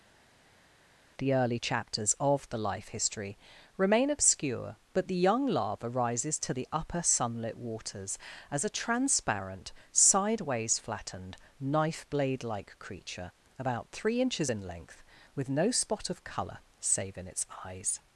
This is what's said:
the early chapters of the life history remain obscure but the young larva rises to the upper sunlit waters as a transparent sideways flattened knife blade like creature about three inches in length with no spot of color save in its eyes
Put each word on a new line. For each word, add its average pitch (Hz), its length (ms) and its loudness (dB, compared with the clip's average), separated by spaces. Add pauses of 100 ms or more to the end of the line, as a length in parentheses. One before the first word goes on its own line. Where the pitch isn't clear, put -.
(1200)
the 135 140 2
early 123 260 4
chapters - 600 0
of 143 300 4
the 117 80 -4
life 104 320 -2
history 104 480 -4 (400)
remain 220 340 4
obscure 104 680 2 (160)
but 190 140 2
the 190 80 -2
young 202 320 4
larva 117 420 0
rises 120 500 0
to - 140 -4
the 127 200 -4
upper 165 300 -4
sunlit 117 540 0
waters 110 640 -6 (320)
as 143 140 0
a 214 40 0
transparent 104 1000 0 (220)
sideways 185 840 4
flattened 92 580 -8 (240)
knife 156 480 0
blade 135 340 0
like 107 360 -6
creature 90 520 -10 (260)
about 123 360 -4
three 233 280 0
inches 185 300 0
in 104 180 -2
length 85 380 -14 (320)
with 135 140 -2
no 156 200 4
spot - 380 -2
of - 160 -6
color - 360 -6 (200)
save - 380 0
in 90 100 -10
its - 180 -6 (200)
eyes 92 360 -4 (140)